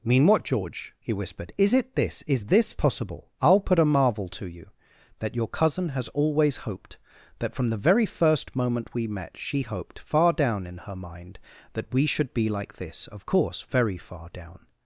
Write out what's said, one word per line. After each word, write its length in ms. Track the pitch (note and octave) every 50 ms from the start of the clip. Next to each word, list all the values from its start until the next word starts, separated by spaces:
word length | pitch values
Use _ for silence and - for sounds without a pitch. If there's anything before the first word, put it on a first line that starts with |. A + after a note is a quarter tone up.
| -
"Mean 220 | A#2 B2 C3 C#3+
what, 180 | F#3 G#3+ E3+ -
George?" 520 | - C#3 G#2+ F#2+ E2+ - - - - _ _
He 140 | _ - G#2+
whispered: 380 | F#2+ G2 - - - - - - -
"Is 160 | F#3+ G3+ A3+
it 200 | C4 B3+ _ _
this? 280 | D#3+ A2+ F2 - - -
Is 220 | - C#3+ A#2+ G2+
this 280 | G#2 E3 A3+ A3 - -
possible? 580 | - - C#3+ - - - F2+ E2+ D#2 - _ _ _
I'll 200 | B2+ D3 F#3 G3+
put 180 | G3+ - F#3
a 80 | E3 D#3
marvel 420 | D3+ D3 C#3+ C3+ B2+ G#2+ G#2+ G2 F2
to 180 | - - G2+
you. 240 | F2+ E2+ E2+ - - _ _ _ _ _ _ _ _ - _
That 160 | A2+ A2 -
your 120 | A#2 A#2
cousin 420 | - - - D#3+ D#3+ - F#3 F#3 D#3
has 180 | C3 C3+ A#2+ -
always 560 | - D3 D3 D#3 D3 D3 D3+ D3+ C3+ - -
hoped. 320 | A2+ G2 - - - - _ _ _ _ - - _ -
That 160 | - A#2+ A2 -
from 140 | - B2+
the 160 | A#2 A2+ G#2+ G#2
very 240 | D3+ G3 A#3+ A3+
first 480 | - - - E3+ D#3 D#3 C#3+ - - -
moment 400 | C3 B2+ B2 A#2+ A#2+ A#2 - -
we 100 | A#2+ A2+
met, 320 | A2 G#2 G2 E2+ - -
she 240 | - - - - C#3
hoped, 380 | C3+ - G#2+ F#2 - _ - -
far 340 | - - - D3+ E3+ F3 E3
down 320 | - C#3+ B2 A2 G2 F#2
in 140 | F2+ F2+ F2+ - -
her 60 | F#2+
mind, 420 | F#2 F#2 F2 E2+ F2 F2 F#2 F2+ - - - - - - - _
that 200 | A2 - - A#2+
we 140 | C3 D3
should 260 | D3+ - - D3 B2 _
be 160 | A#2+ A2 A2
like 280 | G#2 G2+ G#2 - -
this, 280 | - F#2 D#2+ - - - -
of 180 | - G2+ -
course, 340 | - - F#3+ B2 E2 - - - _
very 300 | - B2+ A#2+ G#2+ F#2 F2
far 300 | - - F2+ D#2+ E2 E2+
down. 360 | - F2 E2 E2 F2 - - _ _ _ _